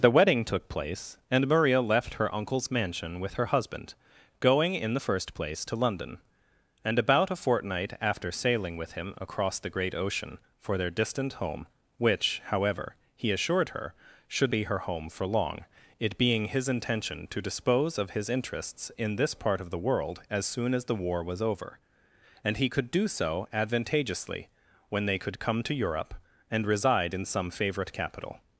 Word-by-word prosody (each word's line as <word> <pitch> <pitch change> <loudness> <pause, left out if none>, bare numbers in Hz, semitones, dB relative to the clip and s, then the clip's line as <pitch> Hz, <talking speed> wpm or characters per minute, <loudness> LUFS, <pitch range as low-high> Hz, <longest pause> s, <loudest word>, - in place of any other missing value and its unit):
The 120 - +10
wedding 115 -1 +7
took - - -2
place, - - -6
and 130 +1 +5
Maria 145 -4 +6
left 120 0 +2
her 110 - 0
uncle's 125 +5 -2
mansion 90 -7 -2
with 95 +1 -5
her - - +1
husband, - - -1 0.5
going 150 +8 +6
in 110 -8 -1
the 135 - -2
first 95 -3 -1
place 75 +1 -4
to - - -4
London, 115 -6 -1 0.7
and 110 +2 0
about 140 +10 +6
a 185 - -1
fortnight 100 - 0
after 105 -5 0
sailing 100 -5 +1
with 80 0 -8
him 95 +4 -7
across 95 0 -2
the 105 - -6
great 95 +1 -2
ocean 100 - -3 0.2
for - - -3
their 90 -2 0
distant 120 +8 -1
home - - -6 0.3
which, - - +3
however, 100 0 -1 0.2
he - - 0
assured - - +2
her, - - -8 0.3
should 135 -3 +2
be 110 -3 +1
her 100 -1 -1
home 80 -4 -6
for 95 - -4
long, 100 -2 -1 0.3
it 110 -1 -1
being 120 -3 +4
his 135 +4 0
intention 115 -4 -2
to - - -5
dispose 140 +6 +2
of 100 -3 -1
his 105 +4 -3
interests 125 +1 -3
in 105 -3 -2
this 150 +6 +2
part 95 - 0
of 90 -2 -9
the 85 - -4
world 85 - -1
as 100 -1 +1
soon 125 +1 +1
as 125 -1 0
the 120 - 0
war 90 -4 -2
was 90 +4 -5
over, 110 -3 -3 0.6
and 105 +1 +1
he 135 -1 +4
could 125 -1 -2
do 200 +5 +3
so - - -1
advantageously; 120 +6 -1 0.4
when 105 0 0
they 100 -1 +2
could 100 +1 -7
come 115 +1 0
to 150 - -1
Europe, 130 - -2 0.4
and 110 -1 +1
reside 105 -3 +4
in 95 +1 -3
some 95 -4 0
favourite 100 +1 -2
capital. - - -6
110 Hz, 185 wpm, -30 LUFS, 95-125 Hz, 0.7 s, The